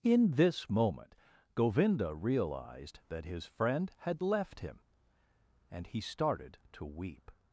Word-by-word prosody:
In 235 Hz, -4 st, +7 dB
this 160 Hz, +4 st, +4 dB
moment, 110 Hz, -2 st, +1 dB, 0.4 s
Govinda 115 Hz, -, +3 dB
realized 75 Hz, -, -3 dB
that 80 Hz, -1 st, -8 dB
his 85 Hz, -1 st, -8 dB
friend 130 Hz, -, 0 dB
had 175 Hz, -1 st, -4 dB
left 195 Hz, +1 st, -1 dB
him, -, -, -10 dB, 0.9 s
and 85 Hz, +1 st, -10 dB
he 110 Hz, +3 st, -5 dB
started 105 Hz, -, -2 dB, 0.2 s
to -, -, -11 dB
weep. 75 Hz, 0 st, -11 dB
115 Hz, 130 wpm, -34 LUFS, -, 0.9 s, In